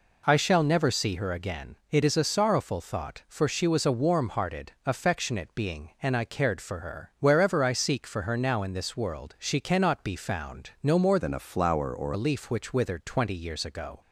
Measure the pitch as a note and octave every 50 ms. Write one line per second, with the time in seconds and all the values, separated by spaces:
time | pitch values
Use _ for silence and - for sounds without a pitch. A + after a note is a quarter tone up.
0 | _ _ _ _ - - D3 D3 - - F#3+ E3+ D3+ C#3+ E3 F3 D#3+ C3 - -
1 | - A2 F2+ E2+ G#2 F#2+ F2 F2 F2 G2+ E2 D2 C2+ B1+ - _ _ _ - D3
2 | C#3+ D3 - E3 C#3+ - - G3+ G#3 A3 G3 C3+ - - G2+ E2+ - - - F2
3 | D2+ - - - _ _ - - D#3 C3 - - F3 E3+ D#3+ D3+ - D#3 B2+ A2+
4 | C3+ E3 F3 E3 C3 F#2+ - - F#2+ F2 D#2+ D2 C#2 - _ _ _ C#3 B2 -
5 | - F3+ E3+ - - - B2+ G2 D#2+ - _ - G#2+ F#2 D#2+ D2 D2+ E2 _ _
6 | - C3+ B2+ A#2+ A2+ _ - - C#3+ B2 F#2+ - - - F#2+ E2 F2 E2 D2 D2+
7 | - - _ _ C3 C#3+ D3 D#3+ G3 G3 - D#3 C3 B2+ B2 - - - C#3+ A#2+
8 | - - - A2+ F2 A2 A#2 A#2+ B2+ C3+ B2+ G#2+ G2 F#2+ F#2 F#2 F2+ - - A#2+
9 | A#2 F#2 D#2 C#2 C2 B1+ - _ - - - C#3+ _ - F3 F#3 G3 F3 C#3 -
10 | _ A2 F2+ - - - G#2 E2 D2 C2+ B1+ B1+ - - - _ - C#3 D#3+ F3+
11 | F3+ F#3+ G3 F3 - D2+ C#2 C2 - - - F2+ F2 E2+ E2 D2+ C#2+ C2 A#1+ A#1+
12 | C#2+ C#2+ D2+ G2 A#2 D3+ C#3+ - - - B2 G#2+ - - - B2+ A#2 - F#2 E2
13 | _ - - C3+ A#2+ G2+ G2 E2+ E2 E2+ D#2 - - E2 - - D#2 C#2+ - -
14 | _ _